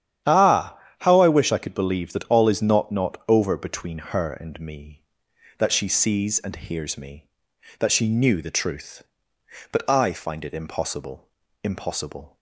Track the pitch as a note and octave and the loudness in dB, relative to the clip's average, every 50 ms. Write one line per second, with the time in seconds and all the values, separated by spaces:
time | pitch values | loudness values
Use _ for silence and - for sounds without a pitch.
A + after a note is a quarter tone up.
0 | _ _ _ _ _ D3+ D#3 F#3 G3+ F#3 C3 F2+ E2 - - - - - _ _ | _ _ _ _ _ 2 4 6 6 6 4 2 0 -6 -16 -20 -20 -20 _ _
1 | - F3+ F3+ F#3 F#3 E3 D3+ D3+ C3 - A2+ G2+ - - - - F#2+ F#2 F#2+ F#2 | 4 6 6 8 8 6 6 4 4 2 0 -2 -2 -6 -4 -2 -2 0 0 -2
2 | F2 E2 - F#2+ - _ A#2+ A#2 A2+ A2 G#2 - A2 G#2+ G#2+ G#2+ - - G#2 G2 | -4 -4 -6 -8 -2 _ 4 6 6 6 4 2 2 4 4 4 2 0 -4 -2
3 | F#2 F2 - - _ - A2+ A2 G#2 G2 F2 D2+ - F2 - - - F2 E2 D#2+ | -2 -4 -6 -8 _ 4 4 4 4 2 -2 -4 -4 -10 -10 -8 -8 -10 -10 -10
4 | D#2+ - - F#2+ E2+ D#2 C2+ - - E2 C#2+ D#2 D#2+ D#2 D#2 D2 D2 D2+ D2+ _ | -10 -4 -4 -2 -2 -2 -6 -10 -12 -14 -12 -10 -10 -10 -10 -12 -14 -18 -20 _
5 | _ _ _ _ _ _ _ _ _ - _ _ A2 G#2 - - G#2 F#2+ - - | _ _ _ _ _ _ _ _ _ -20 _ _ -2 0 0 -2 -2 -2 -2 -2
6 | - A2 G#2 G2+ G2+ G#2 G#2+ - - F#2+ F#2 - - - E2+ E2 D#2 D2 - - | 0 0 0 0 -2 -2 -4 -4 -6 -8 -10 -10 -10 -8 -6 -6 -6 -8 -10 -10
7 | C#2 C#2 C#2+ D2+ _ _ _ _ _ _ _ _ _ - - _ - G#2+ - - | -12 -14 -16 -18 _ _ _ _ _ _ _ _ _ -20 -6 _ -2 0 0 0
8 | A#2 A2 A2+ A#2 C3 C3 G#2 E2 D2 E2 - - - F2+ D2 D2 - - - - | 0 0 2 2 2 2 2 0 -2 -6 -6 -4 -4 -4 -6 -8 -14 -18 -20 -20
9 | _ _ _ _ _ _ _ _ _ _ - - - _ - - - - C3+ C3+ | _ _ _ _ _ _ _ _ _ _ -20 -20 -20 _ -4 -2 0 2 2 2
10 | B2 G2 F2 - - D#2+ D#2 D#2 D2+ D2 - D#2+ D#2+ D#2 - - E2 - - D2 | 2 0 -2 -6 -8 -8 -8 -8 -10 -8 -8 -8 -10 -6 -6 -6 -6 -4 -6 -8
11 | C#2+ C#2 C2 - _ _ _ _ _ _ _ _ - G2+ F#2+ - - F#2+ - - | -10 -10 -14 -14 _ _ _ _ _ _ _ _ -6 -6 -6 -4 -6 -8 -6 -6
12 | - C#2+ - C#2+ D2+ - _ _ | -10 -10 -12 -14 -16 -16 _ _